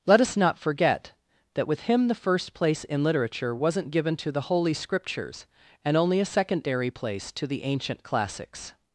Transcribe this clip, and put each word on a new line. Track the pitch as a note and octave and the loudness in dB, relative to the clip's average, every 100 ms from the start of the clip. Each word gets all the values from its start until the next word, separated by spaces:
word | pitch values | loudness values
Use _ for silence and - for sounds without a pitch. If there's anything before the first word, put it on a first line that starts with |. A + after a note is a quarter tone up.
Let | - G#3+ | 6 6
us | B3+ | 6
not | G3+ F3+ - | 4 2 2
forget, | D#3 C#3+ E3 G#2+ - _ _ _ _ | -4 2 2 2 -4 _ _ _ _
that | - C3+ | -4 -2
with | D3+ | -2
him | - A#3+ A#3+ | 2 2 2
the | |
first | A#3 F#3+ F3+ - | 0 0 0 -2
place | - D#3+ D#3 | -2 0 0
in | - C#3+ | -2 0
literature | D3+ D#3+ A#2 - B2 | 2 2 -2 -2 -4
wasn't | A#2 D#3 F#3+ F3+ | 0 0 0 -2
given | D#3+ D#3 D#3+ | -2 0 -2
to | D#3 | -4
the | C#3+ | -4
Holy | - F3+ E3+ | -2 0 0
Scriptures, | D3+ - F#3 - - D2 - - _ _ _ | -2 -4 -4 -4 -8 -10 -12 -20 _ _ _
and | D3 D#3 | 0 2
only | F3 F#3 | 2 2
a | G3+ | 2
secondary | G#3 F#3+ F3 C#3 B2+ B2 | 0 0 -2 -2 -2 -2
place | - A#2 G2 - | -4 -6 -6 -8
to | - C#3 | -8 -6
the | C#3 | -4
ancient | C3+ C#3 - - | -2 -4 -4 -8
classics. | - A#2+ G2+ - - - - _ _ | -4 -2 -2 -6 -14 -14 -18 _ _